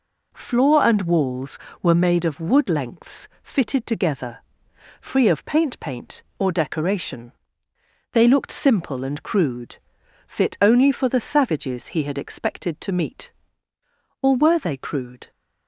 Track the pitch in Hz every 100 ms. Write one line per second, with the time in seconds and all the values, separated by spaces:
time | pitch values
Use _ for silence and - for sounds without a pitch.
0 | _ _ _ - - 240 277 302 233 214
1 | 170 170 131 127 135 - - - 170 170
2 | 175 175 165 143 165 277 269 151 123 180
3 | - - - _ - - 233 262 - 196
4 | 170 135 123 113 _ _ _ _ - -
5 | - 269 233 151 - 311 311 - - 127
6 | - - _ _ 190 175 151 - 165 196
7 | - 117 120 _ _ _ _ _ _ _
8 | _ 226 240 269 - - 285 214 - 131
9 | 135 147 - 208 151 120 120 - _ _
10 | _ _ _ - 185 - 202 240 277 262
11 | 254 254 - 294 269 151 135 123 - 165
12 | 143 139 - - - - 175 156 - 180
13 | 143 - - _ _ _ _ _ _ _
14 | _ _ 269 254 302 339 175 139 - 143
15 | 123 123 - _ _ _